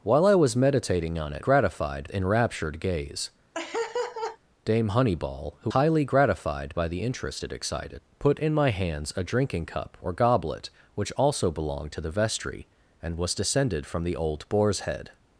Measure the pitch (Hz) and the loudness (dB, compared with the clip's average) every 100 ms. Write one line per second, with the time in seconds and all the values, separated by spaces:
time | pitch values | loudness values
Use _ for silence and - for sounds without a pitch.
0 | 101 135 196 196 139 117 135 135 - 90 | 4 6 6 6 6 6 4 4 2 0
1 | 82 82 76 71 - 139 101 - 76 69 | 2 -2 -4 -4 4 4 4 0 -4 -4
2 | 71 98 92 110 113 - 80 76 95 85 | -4 -2 2 4 2 0 -6 -4 -2 -2
3 | 73 - - _ _ 330 330 453 453 494 | -4 -8 -10 _ _ -10 -6 -4 -2 -4
4 | 480 453 440 - _ _ - 113 110 110 | -4 -4 -8 -8 _ _ -2 0 2 2
5 | 131 82 69 67 73 - 117 131 156 160 | 2 0 -4 -6 -10 -6 -2 2 4 2
6 | 135 131 135 87 80 71 71 85 85 87 | 2 4 4 2 -2 -4 -4 -4 -2 -2
7 | 113 131 69 - - 62 - 71 - - | -4 -4 -8 -6 -8 -8 -6 -6 -8 -14
8 | _ _ 143 143 156 151 139 95 90 76 | _ _ 2 2 2 2 2 2 -2 -2
9 | 78 - 87 117 139 87 80 - - - | -4 -6 -2 0 0 -2 -4 -6 -8 -8
10 | 87 87 120 120 78 53 - _ _ - | -8 2 2 4 0 -6 -10 _ _ -6
11 | 101 - 139 139 92 82 76 71 76 - | -4 2 2 2 0 0 -4 -4 -6 -8
12 | 80 95 110 - 67 - - _ _ _ | -4 0 0 0 -8 -10 -16 _ _ _
13 | 82 82 87 - 98 135 139 82 71 87 | -6 -2 -2 -2 0 0 0 -2 -4 -4
14 | 85 71 80 78 - 104 104 95 - 76 | -2 -2 -2 -4 0 2 2 2 -4 -8
15 | - - _ | -10 -20 _